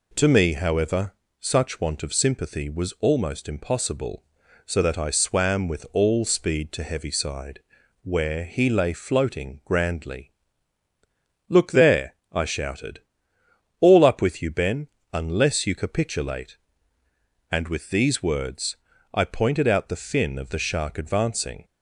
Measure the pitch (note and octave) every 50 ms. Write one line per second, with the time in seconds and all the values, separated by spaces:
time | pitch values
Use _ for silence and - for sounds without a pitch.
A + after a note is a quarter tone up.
0 | _ _ - - D3+ D3+ C#3 A2 F#2 E2+ D#2 C#2+ F#2 E2+ D#2+ E2 D#2+ - F#2 F#2
1 | G2+ G2+ _ _ _ _ _ _ - - - E3 C3 - - - F2 D#2+ D2+ -
2 | - D2 - - - C3+ C3 - E2+ - - D#2 D2 D2 D2+ E2 F2+ F2+ - _
3 | - B2 D3+ C3+ G2 D2+ C#2+ - - - D2+ D2 - - B2+ B2 - - D#2 C2
4 | B1 B1 - - _ _ _ _ _ _ - _ _ - - G2+ F2 E2+ D#2 E2
5 | D#2 D2+ D2+ - - - - F#2 F#2 F#2+ G2 G2 F#2+ E2+ D#2 C#2+ - - - F#2+
6 | G2+ G#2+ A2+ A#2 A2 - - - - E2+ D#2+ D#2 D#2 - - - D#2 D2+ E2 D2+
7 | - D2 - - - D2+ C#2+ C2+ C2+ C#2 C2+ - _ _ _ _ _ _ _ _
8 | _ F#2+ F2 E2+ D#2 D#2 D#2 E2 F2 E2+ - B2 B2 C3 A2+ G2+ F2 F2 E2 -
9 | - - C3 C3 C3+ B2 - - C#2 C2+ C2+ C#2+ _ - F#2 F2 F2 F2 E2+ D#2+
10 | - C#2 C2 B1+ C2 _ _ _ _ _ _ _ _ _ _ _ _ _ _ _
11 | _ _ _ _ _ _ _ _ _ _ E3+ F3+ E3+ - - B2+ D#3 D#3 G#2 C#2+
12 | C2 - _ _ _ _ - F2 D#2+ D#2 - - D2+ C#2 C2 - - G1+ - -
13 | _ _ _ _ _ _ _ _ _ _ _ _ _ _ _ _ - F3 F#3+ F3+
14 | D#3 C3 - - - F#2 - - F2 D#2+ D2+ - F2 F#2 A#2 C#3+ D3+ _ _ _
15 | _ _ - E2 E2 D#2+ E2 G2+ C3 D3 C3+ - - G#2 F2+ - - F2 - -
16 | - - - E2 C#2+ C#2 C2 B1+ B1+ - - _ _ _ _ _ _ _ _ _
17 | _ _ _ _ _ _ _ _ _ _ - E2 E2 D#2+ E2 D#2+ - - F#2+ G2
18 | B2 C#3+ C3 - - E2+ D2+ C#2 C2 B1+ C2 - - - - _ _ _ _ _
19 | _ _ - G#2 F#2 - - - A2+ A#2+ D3 - D3 B2 G#2 F#2+ - - - -
20 | - - - C#3+ G#2 C#2+ C2+ C2+ C2+ - D#2 D#2 - - - E2 D2+ D2 - -
21 | D#2 - G2 G2+ A2+ A#2 A2 - - - A#1 - - _ _ _